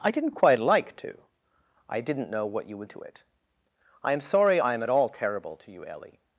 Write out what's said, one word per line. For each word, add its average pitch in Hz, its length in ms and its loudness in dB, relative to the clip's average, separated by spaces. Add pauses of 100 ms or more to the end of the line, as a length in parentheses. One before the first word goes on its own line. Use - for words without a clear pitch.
"I 202 60 4
didn't 262 220 -2
quite 135 280 6
like 160 360 2
to; - 200 -12 (720)
I 113 140 -4
didn't 135 300 -6
know 107 160 -4
what 104 200 -6
you 104 80 -12
would 101 140 -12
to - 160 -16
it." - 240 -18 (800)
"I 139 80 0
am 147 80 -2
sorry 196 400 4
I 123 160 2
am 113 80 -4
at 113 80 -2
all 131 200 4
terrible 101 480 -6
to - 120 -20
you, 90 160 -14
Ellie." 80 340 -16 (200)